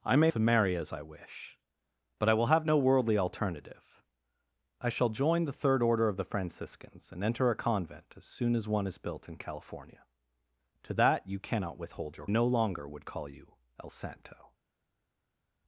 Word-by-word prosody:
I - - +3
may 160 +3 +7
to 110 - -3
marry 110 -5 +4
as 80 -3 -5
I 75 -2 -6
wish, 80 0 -15 0.6
but 110 - +1
I - - +8
will 115 +1 +3
have 160 +1 +4
no 155 0 +5
worldly 130 -5 +4
alternative. 90 -4 -5 0.8
I 120 - -1
shall 120 0 +1
join 165 +8 +2
the 140 - -3
Third 135 -2 +2
Order 115 -1 +3
of 100 - -2
the 95 - -3
Franciscans, 95 -6 -8
and 90 - -9
enter 120 +4 +2
a 115 - +2
convent 105 -8 -3
as - - -16
soon 120 -1 -1
as 110 -2 -3
one 105 -2 0
is 90 - -9
built - - -9
in - - -11
California. - - -12 0.8
To - - -7
that 95 - +4
you 100 0 -5
cannot 95 -5 -4
withhold 75 +2 -9
your - - -13
no 115 +3 +3
longer 110 -12 0
would 75 0 -13
call 70 - -8
you 70 - -19 0.3
El - - -13
santo." - - -11
110 Hz, 185 wpm, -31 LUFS, 95-120 Hz, 0.8 s, I